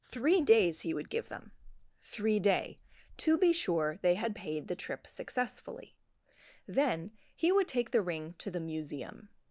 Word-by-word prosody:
Three 305 +9 +2
days 215 - +5
he 165 - -2
would 150 -1 -5
give 460 - -3
them. - - -10 0.5
Three 215 -1 0
day, 200 0 +1 0.4
to 320 0 +3
be 350 -1 +5
sure 165 - 0
they 175 -1 +4
had 215 +2 -3
paid 155 -7 -6
the 180 - -3
trip - - -6
successfully. 250 - -5 0.7
Then 215 - 0 0.2
he 335 - +2
would 390 -1 +3
take 240 -2 0
the 230 -4 +3
ring 165 -1 -5
to 200 - -5
the 175 -1 -4
Museum. 155 - -6
210 Hz, 165 wpm, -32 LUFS, 165-270 Hz, 0.7 s, days